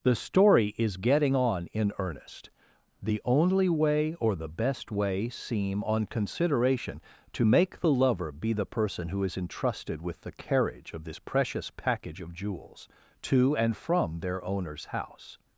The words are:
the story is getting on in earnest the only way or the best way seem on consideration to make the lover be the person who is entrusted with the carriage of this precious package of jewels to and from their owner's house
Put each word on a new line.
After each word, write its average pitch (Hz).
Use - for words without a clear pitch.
the 123
story 160
is 107
getting 135
on 104
in 107
earnest -
the 107
only 180
way 156
or 110
the 80
best 113
way 101
seem 101
on 110
consideration 123
to 120
make 131
the 165
lover 120
be 110
the 101
person 101
who 98
is 95
entrusted 90
with 85
the 87
carriage -
of 82
this 82
precious -
package 92
of 85
jewels 90
to 131
and 113
from 110
their 90
owner's 90
house -